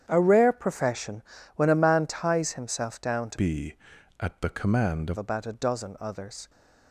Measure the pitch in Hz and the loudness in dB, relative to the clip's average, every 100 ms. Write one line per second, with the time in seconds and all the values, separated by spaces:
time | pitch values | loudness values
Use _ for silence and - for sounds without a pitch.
0 | - 170 180 208 240 240 190 - 127 117 | 2 4 6 8 6 2 -6 0 -2 -2
1 | - 107 - - - - 156 156 160 160 | -10 -12 -16 -20 -16 0 2 6 4 4
2 | 156 - 170 170 156 - 120 - 113 - | 0 -4 0 0 -2 -8 -8 -6 -6 -6
3 | 123 120 113 - 92 78 73 - - - | -4 -4 -4 -2 0 0 -6 -12 -20 -20
4 | _ _ 87 _ 85 - 101 117 107 80 | _ _ -6 _ -6 -2 0 2 2 0
5 | 80 92 101 110 113 110 127 120 101 98 | -4 -6 -4 -6 -6 -4 -2 -2 -8 -10
6 | 107 98 98 - - _ _ _ _ | -10 -10 -14 -16 -18 _ _ _ _